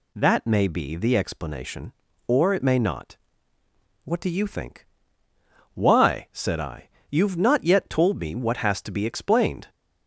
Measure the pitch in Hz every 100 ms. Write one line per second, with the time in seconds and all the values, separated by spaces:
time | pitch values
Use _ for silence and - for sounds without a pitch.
0 | _ 104 139 226 - 104 98 82 71 82
1 | 113 117 90 - 80 71 67 - 85 _
2 | _ _ - 127 180 196 131 127 104 67
3 | - - _ _ _ _ _ _ _ _
4 | - 170 185 170 208 - 65 - _ _
5 | _ _ _ _ _ _ _ - 110 233
6 | 143 58 - - - 82 69 60 - _
7 | _ 143 202 175 214 285 160 185 - -
8 | 180 143 80 95 113 120 107 98 - 101
9 | 107 - - 226 160 69 - _ _ _